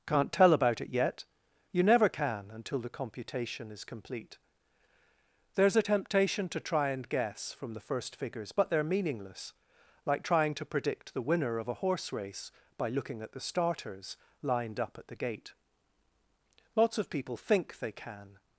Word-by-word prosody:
"Can't 145 -2 +3
tell 185 -3 +9
about 125 -7 +4
it - - -6
yet. - - 0 0.5
You 180 - +4
never 215 +1 +8
can 110 -11 -3
until 115 +5 -5
the 120 0 -6
computation 120 -1 -6
is 105 - -10
complete. 115 0 -10 1.2
There's 195 +3 +6
a 220 - +8
temptation 200 -1 +2
to - - -3
try 150 -5 +1
and 130 -3 -5
guess - - -2
from - - -9
the 110 - -9
first 125 +1 -5
figures, 115 -6 -7
but 200 - +3
they're 155 -2 +3
meaningless. 150 - -3 0.5
Like 145 0 +1
trying 155 -3 +3
to - - -6
predict - - -3
the - - -2
winner 145 -8 +1
of 115 - -5
a 120 - -5
horse 185 -2 -1
race 100 -1 -6 0.3
by - - -1
looking 120 -3 -4
at 110 - -10
the 130 - -10
starters 170 - -2 0.3
lined 120 -5 -1
up - - -4
at - - -16
the - - -13
gate." - - -5 1.2
"Lots 225 0 +4
of 210 - -1
people 130 -5 -4
think 200 -6 +1
they 110 - -5
can." 100 -2 -13
135 Hz, 170 wpm, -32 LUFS, 115-175 Hz, 1.2 s, tell